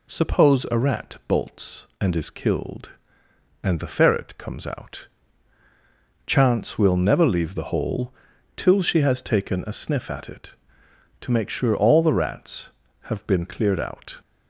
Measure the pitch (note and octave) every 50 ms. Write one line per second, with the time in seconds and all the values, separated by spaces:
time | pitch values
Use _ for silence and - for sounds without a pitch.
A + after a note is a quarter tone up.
0 | _ _ - - E3 - - - E3 C#3+ C#3 B2+ C3 - - A#2 B2 C#3 B2 -
1 | - _ - - _ - F#2+ D#2 - - _ - - - - - - _ _ _
2 | G#2 F#2 E2+ E2 D2+ - _ - - A#2 F#2 D2 - - - - - - - _
3 | _ _ _ _ _ _ _ _ _ _ _ _ - G2 F2 D2+ D#2 D#2 - -
4 | E3 D3 F2 - - - - - - - C2 - - - - - - - - -
5 | - _ _ _ _ _ _ _ _ _ _ _ _ _ _ _ _ _ _ _
6 | _ _ _ _ _ - - C#3+ C3+ B2+ A#2+ A2 - - - - G#2 F#2+ F2+ F2+
7 | F2+ G2 C3 E3+ E3+ C3 F#2 F2 E2+ E2 G2 G#2 D#2 - - D#2+ D2 - - -
8 | B2 - _ _ _ _ _ _ _ _ _ - - F#3 F#3 G3+ F3+ - - D#3+
9 | C#3+ C#3+ B2+ - - - - G2+ - - G2+ F2+ - G#2 G#2+ - - - D3+ C3
10 | - - C#2 - - - - - - - - _ _ _ _ _ _ _ _ _
11 | _ _ _ _ - - A#2+ A2+ G#2+ - - - - A#2 G#2+ - G2+ A2+ C#3+ D#3+
12 | E3 E3 B2 F#2 D#2 A1+ A1 - _ - - - - - _ _ _ _ _ _
13 | - - G#2+ G2+ _ - G2 F2 E2+ - - - - G#2 G2 D#2+ A#1+ G1+ G1+ -
14 | _ - - - _ _ _ _ _